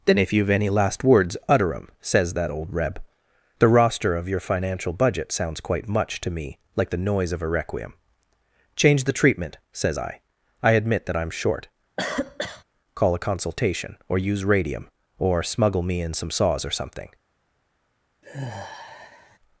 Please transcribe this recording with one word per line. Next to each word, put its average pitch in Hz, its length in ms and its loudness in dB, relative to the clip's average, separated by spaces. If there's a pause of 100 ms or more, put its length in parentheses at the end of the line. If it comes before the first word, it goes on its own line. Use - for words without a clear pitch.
"'Then 95 120 6
if 95 160 2
you've 104 160 4
any 101 200 2
last 98 340 0
words, 104 340 6 (100)
utter 101 260 4
'em,' 53 160 -12 (120)
says 90 320 2
that 85 180 -2
old 78 220 -8
reb. 80 280 -4 (580)
'The 120 80 8
roster 113 480 4
of 85 120 -4
your 95 120 -2
financial 92 540 -4
budget 98 380 0
sounds 82 300 -4
quite 117 260 -2
much 107 340 -2
to 92 100 -4
me 76 260 -8 (180)
like 98 140 0
the 90 80 -2
noise 92 340 0
of 85 100 -4
a 80 60 -4
requiem.' 78 460 -4 (840)
"'Change 143 280 4
the 135 100 0
treatment,' 87 460 0 (120)
says 76 280 -2
I. 50 240 -8 (420)
'I 117 100 4
admit 110 340 0
that 85 100 -4
I'm 82 140 -4
short. - 360 -4 (1300)
Call 90 200 2
a 87 40 -6
consultation - 800 -4 (100)
or 92 100 0
use 95 280 -2
radium 87 420 0 (320)
or 87 240 2
smuggle 98 400 0
me 90 180 -2
in 82 120 -4
some 82 180 -6
saws 80 340 0
or 71 60 -6
something.' - 380 -8 (2500)